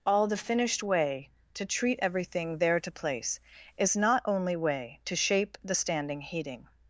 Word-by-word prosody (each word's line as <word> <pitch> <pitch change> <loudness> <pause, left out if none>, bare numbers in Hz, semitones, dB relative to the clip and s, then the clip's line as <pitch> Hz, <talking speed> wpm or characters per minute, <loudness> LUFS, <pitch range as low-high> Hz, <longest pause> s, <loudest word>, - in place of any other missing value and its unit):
All 205 +1 +5
the 210 0 -1
finished 235 +2 +1
way 150 -9 0 0.2
to 200 - -5
treat 245 +5 +1
everything 180 -3 -2
there 170 +1 +4
to 180 +2 -8
place - - -3 0.4
is 195 +1 +4
not 230 +5 +4
only 185 -3 0
way 140 -7 -2
to 180 - -3
shape 200 +4 +2
the 190 -1 0
standing 145 -5 0
heating. 140 -3 -8
180 Hz, 165 wpm, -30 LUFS, 160-205 Hz, 0.4 s, All